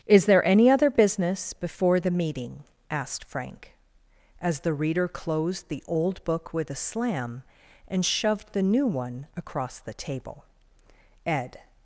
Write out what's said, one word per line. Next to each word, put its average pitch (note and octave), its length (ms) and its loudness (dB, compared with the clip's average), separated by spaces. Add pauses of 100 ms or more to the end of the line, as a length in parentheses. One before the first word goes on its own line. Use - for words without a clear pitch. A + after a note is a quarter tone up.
"Is G3+ 180 8
there G3 180 6
any G#3+ 260 6
other C4+ 200 4
business G3 640 0
before F3+ 460 0
the F3 100 -2
meeting?" D3 540 -4 (260)
asked - 340 -8
Frank, - 520 -12 (680)
as E3+ 200 -2
the E3 120 0
reader D#3+ 340 0
closed E3 640 -4
the C#3+ 180 -8
old E3+ 360 -2
book E3 320 -4
with D#3+ 160 -4
a C#3 40 -6
slam C3 680 -6 (440)
and F#3 160 -2
shoved - 500 -2
the G3 100 0
new A#3 240 2
one B2+ 400 -6 (100)
across - 420 -8
the - 140 -12
table. - 520 -10 (800)
Ed C3 360 -6 (260)